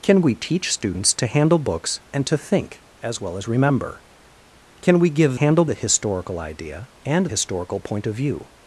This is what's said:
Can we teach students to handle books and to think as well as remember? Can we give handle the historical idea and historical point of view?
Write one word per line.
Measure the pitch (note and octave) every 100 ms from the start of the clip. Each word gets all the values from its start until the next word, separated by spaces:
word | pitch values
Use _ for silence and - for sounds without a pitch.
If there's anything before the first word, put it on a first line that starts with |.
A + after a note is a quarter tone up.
Can | - G3
we | E3
teach | G#2+ - E3+ -
students | - G#2 F2+ G2
to | - A#2
handle | D3 D3+ E3+
books | A#2+ E2+ - - -
and | C#3
to | C3+
think | D3+ - F3+ - - - -
as | A#2 A2
well | F#2+ F#2
as | G#2
remember? | A#2+ C#3 C3 - - - - - - _ - - -
Can | - F3
we | E3+
give | D3 D3+
handle | B2 D3 D#3+ D#3+
the |
historical | G#2+ A2 - A2 F#2 F2+ F2+
idea | D#2 D#2 D#2 D2 A#2+ -
and | C3 E3 F3+
historical | - - F#2 F2+ G2+
point | - G#2 A2
of |
view? | G#2+ C#3+ D#2 - -